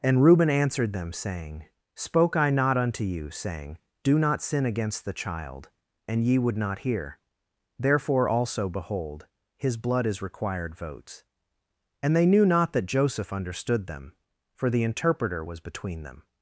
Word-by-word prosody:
And 130 -1 +4
Reuben 170 0 +9
answered 140 -6 +1
them, 85 -3 -6
saying: 80 -6 -8 0.3
'Spoke 165 +1 +2
I 150 -2 +4
not 135 -1 +3
unto 120 -2 -1
you, 85 -6 -5
saying: 75 -1 -8 0.3
Do 140 +2 +4
not 150 -1 +2
sin 145 -3 -1
against 110 -2 -3
the 100 - -5
child; 80 -9 -8 0.4
and 115 +1 0
ye 125 +2 +4
would 120 -4 0
not 100 -2 -3
hear? 105 - -4 0.6
therefore 135 -1 +2
also, 115 -4 -1
behold, 85 -5 -7 0.3
his 130 -4 -2
blood 125 +1 -1
is 100 -3 -3
required/ 95 -3 -5
votes 80 -4 -13 0.8
And 150 +3 +3
they 170 - +5
knew 200 +4 +7
not 170 -2 +3
that 95 - 0
Joseph 135 -2 0
understood 95 +3 -3
them; 70 -5 -13 0.4
for 125 - -1
the 120 -1 +1
interpreter 115 - -1
was 80 +1 -11
between 85 -2 -9
them. 65 -3 -16
115 Hz, 160 wpm, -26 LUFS, 90-135 Hz, 0.8 s, Reuben